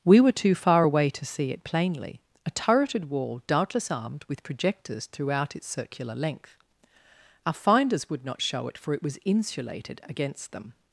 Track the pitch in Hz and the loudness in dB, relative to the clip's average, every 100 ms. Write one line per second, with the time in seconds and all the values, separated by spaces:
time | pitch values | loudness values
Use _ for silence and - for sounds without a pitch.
0 | 175 214 262 - 202 180 - 170 160 147 | 10 10 8 4 2 2 4 4 4 4
1 | 143 - 139 - 135 - - 165 185 151 | 0 -2 -12 -6 -6 -6 -4 -2 -2 -4
2 | 101 - _ _ - - - 247 285 220 | -10 -14 _ _ -10 -2 4 4 4 -2
3 | 151 139 123 120 - 151 190 240 - 135 | -4 -4 -4 -8 0 0 0 -4 -4 -6
4 | 113 143 - 143 - 139 180 - - 110 | -6 -12 -10 -10 -8 -2 -2 -2 -10 -10
5 | - - 139 139 143 - - - - - | -10 -6 -4 -2 -4 -8 -10 -10 -10 -10
6 | 123 117 156 139 - _ _ _ _ _ | -10 -6 -6 -6 -16 _ _ _ _ _
7 | _ _ _ _ - 156 - 233 277 160 | _ _ _ _ -6 -2 4 4 4 -2
8 | - 147 131 127 - 131 123 - - 147 | -4 -8 -8 -6 -4 -4 -6 -8 -6 -4
9 | 147 135 196 214 208 - 120 160 - - | -4 -4 0 0 0 -8 -8 -10 -12 -16
10 | - 151 139 147 - - 107 - _ | -12 -6 -6 -6 -14 -14 -16 -20 _